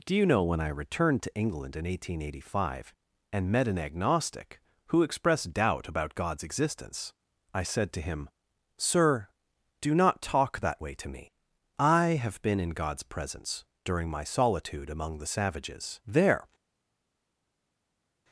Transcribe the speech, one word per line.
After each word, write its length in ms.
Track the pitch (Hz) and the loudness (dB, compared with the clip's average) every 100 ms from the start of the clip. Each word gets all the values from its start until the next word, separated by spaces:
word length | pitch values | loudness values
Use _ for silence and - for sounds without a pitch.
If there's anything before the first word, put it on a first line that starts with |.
Do 120 | - | 2
you 100 | 196 | 4
know, 180 | 196 117 | 6 6
when 160 | 85 82 | 4 2
I 100 | 78 | 0
returned 520 | 71 73 - 165 131 | -4 -8 2 2 2
to 120 | - | -2
England 400 | - 110 78 67 | -2 -2 -2 -6
in 100 | 78 | -4
eighteen 380 | 85 90 - 82 | -4 -4 -4 -4
eighty 380 | 73 67 - 101 | -6 -8 -4 -2
five, 300 | 85 65 - _ _ _ _ | -2 -4 -12 _ _ _ _
and 200 | 104 92 | -2 2
met 160 | 117 123 | 2 2
an 100 | 90 | 0
agnostic, 800 | 76 82 104 165 - - - - _ _ - | -4 -2 0 2 0 -8 -16 -20 _ _ 2
who 160 | 165 | 2
expressed 500 | 160 - - 160 90 | 4 0 2 2 0
doubt 340 | 87 107 71 - | 0 2 0 -2
about 280 | 78 78 | -4 -4
God's 260 | - 87 76 | -2 -4 -4
existence, 720 | 80 - 151 - - - - _ _ _ _ | -6 -2 -2 -2 -12 -12 -12 _ _ _ _
I 80 | 95 | -4
said 320 | 90 - 98 | -2 0 -2
to 80 | 90 | -2
him: 260 | 78 76 71 _ _ _ _ _ | -4 -6 -8 _ _ _ _ _
"Sir, 480 | - 175 160 127 101 _ _ _ _ _ | 0 4 4 4 -2 _ _ _ _ _
do 140 | 147 | 2
not 300 | 156 185 - | 6 6 4
talk 360 | - 139 135 - | 0 2 2 0
that 220 | 92 71 | -2 -2
way 160 | 76 | -8
to 140 | 67 76 | -8 -10
me. 240 | 65 - _ _ _ _ - | -12 -16 _ _ _ _ 2
I 400 | 143 170 170 160 | 4 6 4 0
have 180 | 117 - | -2 -2
been 180 | 110 98 | 0 0
in 180 | 85 80 | 0 -2
God's 240 | 78 71 | -4 -6
presence 640 | - - 69 - - - _ _ | -10 -8 -8 -10 -10 -10 _ _
during 260 | - 87 82 | -4 -2 -2
my 140 | 76 | -6
solitude 640 | 78 - 123 87 - 73 71 | -6 0 2 0 -4 -10 -8
among 300 | 78 80 78 | -6 -6 -6
the 80 | 76 | -6
savages. 720 | - 98 65 - - - - - | -2 -2 -4 -12 -12 -14 -14 -2
There 420 | 123 190 101 - _ _ _ _ _ _ _ _ _ _ _ _ _ _ _ _ _ _ | 2 4 2 -4 _ _ _ _ _ _ _ _ _ _ _ _ _ _ _ _ _ _